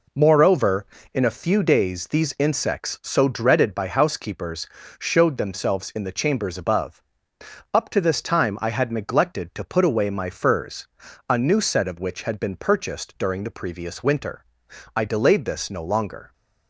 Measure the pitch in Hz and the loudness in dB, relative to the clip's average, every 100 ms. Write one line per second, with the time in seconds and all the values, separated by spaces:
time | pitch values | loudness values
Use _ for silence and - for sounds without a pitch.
0 | _ - 151 151 165 170 110 95 - - | _ 2 6 8 6 6 2 0 -4 -20
1 | - 135 123 - 165 208 160 131 95 90 | -6 0 0 0 0 2 4 4 2 -4
2 | - 156 156 - 156 147 - 71 - - | -2 -2 -2 0 0 0 -4 -4 -8 -12
3 | - - 139 117 117 160 113 98 95 131 | -2 2 2 2 2 4 2 0 -4 0
4 | 156 - 107 92 85 82 - - - - | 0 0 -10 -8 -8 -8 -12 -18 -20 -12
5 | - 165 170 127 98 92 117 98 - 110 | -2 2 2 2 -4 -2 -2 -2 -4 -8
6 | 95 - 151 131 101 87 87 107 69 _ | -6 -4 -2 -2 -4 -4 0 0 -2 _
7 | _ _ _ _ - - _ 220 226 202 | _ _ _ _ -20 -20 _ -2 0 0
8 | 165 151 - 170 120 101 113 113 123 113 | 2 -2 0 0 0 -2 -4 -2 -2 -2
9 | 101 127 180 - 85 - 101 180 180 110 | 0 0 0 -4 -8 -10 -2 0 2 0
10 | 104 101 92 - 143 95 64 - - _ | -2 -2 -6 -2 0 0 -2 -14 -18 _
11 | - - - 120 135 214 - 120 90 85 | -20 -20 -2 0 2 2 2 0 -2 -4
12 | 92 - - 107 104 95 - 202 - 76 | -6 -4 -8 -4 -6 -4 0 0 -2 -10
13 | - _ 98 95 107 - 92 87 85 - | -12 _ -4 -4 -6 -8 -10 -8 -10 -4
14 | 131 147 95 - _ _ _ - - - | -2 -2 -4 -10 _ _ _ -20 -6 -4
15 | 110 107 131 196 101 78 - 95 82 107 | -2 2 4 4 0 -6 -8 -8 -2 -2
16 | 101 - - _ _ _ | -2 -10 -18 _ _ _